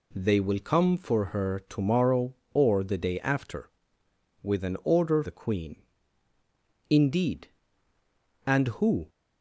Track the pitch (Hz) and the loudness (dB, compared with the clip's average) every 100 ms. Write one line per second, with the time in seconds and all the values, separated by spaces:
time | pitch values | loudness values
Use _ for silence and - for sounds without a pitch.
0 | _ 98 95 104 98 101 - 160 180 180 | _ -4 2 2 2 -2 0 2 2 0
1 | - 113 98 104 95 98 _ - 98 120 | 0 -2 0 -2 -4 -4 _ -4 0 2
2 | 127 127 123 - _ 143 131 98 95 95 | 2 0 -2 -10 _ 2 2 2 0 -2
3 | 90 90 - 139 - 71 - _ _ _ | -2 -2 -4 -4 -6 -14 -14 _ _ _
4 | _ _ _ _ 98 101 92 92 - 170 | _ _ _ _ -4 -2 -2 -4 0 2
5 | 160 156 113 - - 101 78 76 _ _ | 2 -2 -2 -8 -6 -4 -6 -16 _ _
6 | _ _ _ _ _ _ _ _ _ 151 | _ _ _ _ _ _ _ _ _ 2
7 | 143 165 170 - - _ _ _ _ _ | 4 2 -2 -4 -14 _ _ _ _ _
8 | _ _ _ _ - 135 123 107 220 123 | _ _ _ _ 0 0 0 0 0 0
9 | 78 _ _ _ | -6 _ _ _